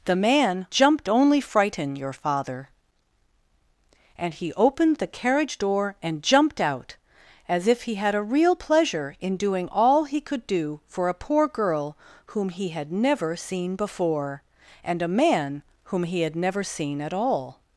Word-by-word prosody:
The 180 Hz, -, +2 dB
man 210 Hz, -2 st, +3 dB
jumped 275 Hz, -4 st, +4 dB
only 280 Hz, +6 st, +5 dB
frighten 200 Hz, -, 0 dB
your 135 Hz, -1 st, -7 dB
father;' 135 Hz, -2 st, -4 dB, 1.5 s
and 175 Hz, 0 st, -5 dB
he 165 Hz, 0 st, -7 dB
opened 285 Hz, -, +3 dB
the -, -, -3 dB
carriage 270 Hz, +4 st, 0 dB
door 200 Hz, 0 st, -1 dB
and 160 Hz, -2 st, -4 dB
jumped 280 Hz, -, +4 dB
out, -, -, -3 dB, 0.5 s
as 175 Hz, +3 st, -1 dB
if 240 Hz, 0 st, +3 dB
he 230 Hz, -2 st, -4 dB
had 205 Hz, 0 st, 0 dB
a 205 Hz, 0 st, 0 dB
real 310 Hz, +11 st, +4 dB
pleasure 285 Hz, -, +1 dB
in 185 Hz, +1 st, -3 dB
doing 185 Hz, -3 st, -2 dB
all 260 Hz, +9 st, +5 dB
he 300 Hz, 0 st, -4 dB
could 275 Hz, -3 st, -7 dB
do 150 Hz, -, -3 dB
for 180 Hz, -1 st, -2 dB
a 180 Hz, -, -5 dB
poor 305 Hz, +1 st, +2 dB
girl 155 Hz, -, -2 dB, 0.3 s
whom 200 Hz, -3 st, -4 dB
he 185 Hz, +1 st, -6 dB
had 160 Hz, -1 st, -8 dB
never 215 Hz, -, 0 dB
seen 180 Hz, +1 st, -5 dB
before, 160 Hz, -8 st, -3 dB, 0.4 s
and 175 Hz, 0 st, -3 dB
a 175 Hz, +2 st, -2 dB
man 150 Hz, -, +2 dB, 0.2 s
whom 185 Hz, -3 st, -3 dB
he 175 Hz, 0 st, -3 dB
had 160 Hz, -1 st, -2 dB
never 190 Hz, +4 st, -1 dB
seen 145 Hz, -6 st, -5 dB
at 155 Hz, +4 st, -6 dB
all." 245 Hz, +7 st, -2 dB
190 Hz, 165 wpm, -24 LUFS, 165-250 Hz, 1.5 s, only